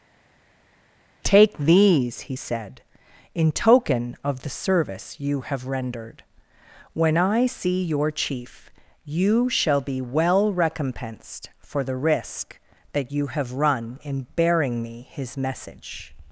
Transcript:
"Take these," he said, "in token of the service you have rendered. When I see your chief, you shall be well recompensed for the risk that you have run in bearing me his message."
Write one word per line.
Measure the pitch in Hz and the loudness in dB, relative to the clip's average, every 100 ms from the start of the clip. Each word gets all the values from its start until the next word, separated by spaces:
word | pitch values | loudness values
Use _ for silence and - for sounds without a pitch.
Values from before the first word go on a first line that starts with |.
| _ _ _ _ _ _ _ _ _ _ _ _ | _ _ _ _ _ _ _ _ _ _ _ _
"Take | - 202 214 - | 6 8 8 4
these," | 143 180 202 160 123 - - | 4 6 8 4 2 -6 -8
he | |
said, | 127 - 113 104 127 _ _ _ - _ | -8 -6 -6 -6 -16 _ _ _ -20 _
"in | 170 160 | 0 0
token | - 220 247 - 123 120 - | 2 4 4 4 -2 -2 -6
of | 143 131 | -6 -6
the | 135 | -8
service | - - 185 151 95 - - | -6 0 0 0 -6 -12 -6
you | 143 143 | -4 -4
have | - 135 127 | -4 -6 -4
rendered. | 135 127 120 113 - _ - _ _ - - - | -4 -4 -8 -12 -16 _ -20 _ _ -20 -20 -12
When | 160 160 | 0 2
I | 160 190 220 | 2 2 2
see | 254 - 180 185 | 0 0 -2 0
your | 175 147 151 | 0 0 0
chief, | 151 - 131 123 - - - - _ | -2 -6 -6 -8 -20 -20 -20 -20 _
you | 147 156 196 226 247 | -6 0 2 2 2
shall | - 160 143 | 0 2 2
be | 135 131 | 0 -4
well | 123 143 170 190 214 | -2 0 2 2 2
recompensed | 180 165 - 135 - 117 113 - - - _ | 0 -2 0 -4 -4 -10 -10 -14 -14 -16 _
for | - 143 | -6 -4
the | 131 127 | -4 -2
risk | 151 139 - - - - _ _ _ | 0 0 -2 -10 -12 -16 _ _ _
that | 147 127 | -4 -2
you | 143 143 | -4 -2
have | 135 123 | -4 -4
run | 127 151 127 113 127 | 0 0 0 -4 -10
in | 147 135 123 | -6 -6 -4
bearing | - 170 170 139 120 | 0 2 2 0 -2
me | 117 117 - | -6 -10 -12
his | - 127 | -8 -6
message." | - 131 135 - - - - - - - | -4 -4 -4 -10 -14 -14 -14 -16 -20 -20